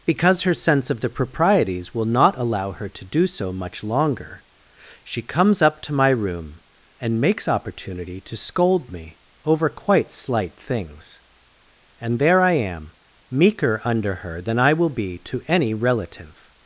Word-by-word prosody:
Because 175 +3 +3
her 180 -1 +2
sense 145 -6 +2
of 115 - -3
the - - -1
proprieties 90 -1 +1
will 115 -2 -2
not 120 +3 +4
allow 105 -6 -2
her 100 +1 -9
to - - -14
do 160 - +1
so 100 - -6
much 90 0 -8
longer, 130 +4 -2 0.6
she 120 - -5
comes 180 - +2
up 155 0 +4
to 145 - -6
my 135 -1 +4
room 85 - -3 0.4
and 115 0 -2
makes - - +1
opportunity 90 0 -5
to 115 - -10
scold 180 - +1
me 80 -2 -14 0.3
over 155 0 +2
quite - - +1
slight - - -2
things: 75 0 -8 0.8
and 120 0 -3
there 175 +6 +5
I 185 -1 +5
am, 90 - -3 0.4
meeker 140 - +3
under 110 -5 -1
her 85 -1 -10
than 115 +6 -2
I 140 +4 +6
will 170 +1 +2
be 105 - -6
to 125 +5 -7
any 160 -9 +2
relative. 110 -9 -3
115 Hz, 160 wpm, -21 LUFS, 95-155 Hz, 0.8 s, I